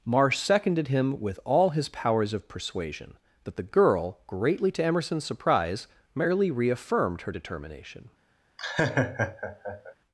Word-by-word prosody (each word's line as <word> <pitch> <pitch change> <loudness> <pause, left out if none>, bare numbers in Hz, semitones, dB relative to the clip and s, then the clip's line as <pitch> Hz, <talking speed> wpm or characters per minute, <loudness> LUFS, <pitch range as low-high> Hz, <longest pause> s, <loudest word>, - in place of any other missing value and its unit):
Marsh 135 +3 +4
seconded 195 -5 +2
him 135 +1 0
with 100 -3 -6
all 180 +8 +5
his 150 -2 -2
powers 110 -2 0
of 105 -5 -6
persuasion, 85 -4 -8 0.3
but - - -12
the - - -6
girl, 90 - +3
greatly 185 - 0
to 165 - -2
Emerson's 165 -2 -1
surprise, - - 0 0.3
merely 180 +4 +2
reaffirmed 125 - -1
her - - -7
determination. 75 +1 -11
135 Hz, 120 wpm, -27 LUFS, 105-170 Hz, 0.3 s, all